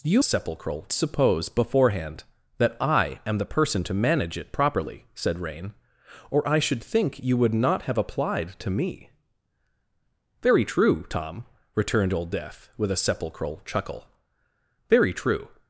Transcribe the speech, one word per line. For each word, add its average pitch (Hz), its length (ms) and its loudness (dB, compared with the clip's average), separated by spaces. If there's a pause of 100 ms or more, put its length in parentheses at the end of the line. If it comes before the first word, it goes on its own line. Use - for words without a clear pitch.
"You 196 200 4
sepulchral 80 680 -4
suppose 113 560 2
beforehand 101 760 0 (340)
that 117 220 2
I 120 460 0
am 107 120 -2
the 98 160 -4
person 143 300 2
to 95 100 -4
manage 117 420 0
it - 160 -10
properly," - 600 -2
said 85 240 -2
Rain; 85 380 -8 (560)
"or 143 160 0
I 151 100 2
should 139 240 -2
think 208 380 -2
you 123 180 0
would 113 160 4
not 131 300 0
have 113 160 -2
applied 127 600 -4
to 95 120 -4
me." 147 400 -4 (1300)
"Very 214 240 6
true, 156 380 2
Tom," 80 420 -8 (300)
returned 104 380 2
Old 85 180 -4
Death, 80 460 -8
with 104 140 -2
a 95 60 0
sepulchral - 680 -4
chuckle: - 420 -6 (840)
"very 175 240 6
true! - 360 -2 (220)